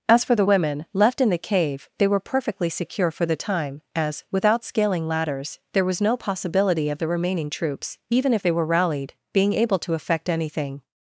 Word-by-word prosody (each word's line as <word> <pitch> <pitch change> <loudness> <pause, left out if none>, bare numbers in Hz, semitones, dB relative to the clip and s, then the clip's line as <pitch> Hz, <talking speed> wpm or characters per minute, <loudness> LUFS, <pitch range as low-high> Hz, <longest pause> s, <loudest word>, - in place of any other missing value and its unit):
As 235 +2 +8
for 245 - +4
the 205 -3 +3
women 165 -6 +2
left 215 +7 +3
in 250 - +5
the 175 -3 +1
cave, 160 -8 -1
they 200 - +5
were 200 0 +2
perfectly 205 -7 -2
secure 175 +1 -1
for 170 +2 -2
the 160 -1 0
time, 150 -5 -4
as, 150 -2 -2
without 215 +4 +2
scaling 200 -7 0
ladders, 150 -3 -3
there 190 -2 +3
was 185 0 -1
no 220 +4 +3
possibility 185 -6 0
of 150 0 -3
the 160 - -2
remaining 175 -3 -1
troops, 150 -3 -4
even 255 +2 +2
if 210 -4 0
they 175 - +3
were 165 -1 0
rallied, 165 -5 0 0.2
being 200 +1 +3
able 220 -4 +2
to 165 -1 -3
effect 165 +2 -2
anything. 150 -4 -3
175 Hz, 200 wpm, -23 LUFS, 160-200 Hz, 0.2 s, As